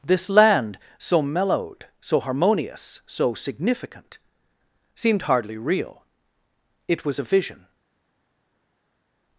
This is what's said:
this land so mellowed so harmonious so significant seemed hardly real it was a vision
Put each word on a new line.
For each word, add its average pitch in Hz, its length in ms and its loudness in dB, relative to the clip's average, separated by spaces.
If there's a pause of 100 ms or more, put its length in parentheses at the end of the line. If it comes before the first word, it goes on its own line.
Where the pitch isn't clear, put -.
this 175 260 2
land 196 500 4 (180)
so 170 240 2
mellowed 147 640 -2 (140)
so - 200 0
harmonious 135 840 -2
so 123 300 -2
significant - 800 -6 (800)
seemed 220 280 2
hardly 110 340 0
real 131 480 -6 (840)
it 170 180 -2
was 139 140 -2
a 135 60 -4
vision - 460 -2 (1700)